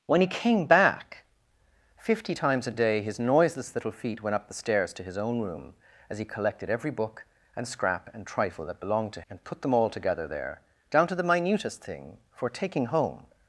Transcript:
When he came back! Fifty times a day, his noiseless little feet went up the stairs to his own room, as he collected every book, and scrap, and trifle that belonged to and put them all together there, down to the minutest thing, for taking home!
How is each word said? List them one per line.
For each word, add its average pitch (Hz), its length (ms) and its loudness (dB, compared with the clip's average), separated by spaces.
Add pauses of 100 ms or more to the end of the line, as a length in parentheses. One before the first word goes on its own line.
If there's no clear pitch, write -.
When 165 140 6
he 185 60 6
came 214 380 2
back! - 580 4 (720)
Fifty 220 360 -2
times 135 340 0
a 120 60 -4
day, 110 300 2
his 107 180 -6
noiseless 135 560 2
little 113 160 -4
feet 107 320 -6
went 107 100 0
up 101 140 -2
the - 60 -14
stairs 101 400 0
to 92 100 -12
his 92 140 -8
own 113 240 -2
room, 90 320 -8 (360)
as 104 80 -8
he 107 80 -6
collected 101 440 -4
every 117 200 -2
book, 113 360 -6 (300)
and 123 120 -6
scrap, - 460 -2
and - 120 -12
trifle 90 400 -2
that 78 140 -10
belonged 107 340 -2
to 85 160 -12
and 98 140 -16
put - 180 -10
them 135 120 0
all 113 160 4
together 87 380 -2
there, 71 340 -8 (300)
down 165 160 4
to 185 80 -4
the 175 80 -2
minutest 175 600 0
thing, 76 360 -12 (120)
for 123 180 -4
taking 165 360 -2
home! 113 400 -2 (220)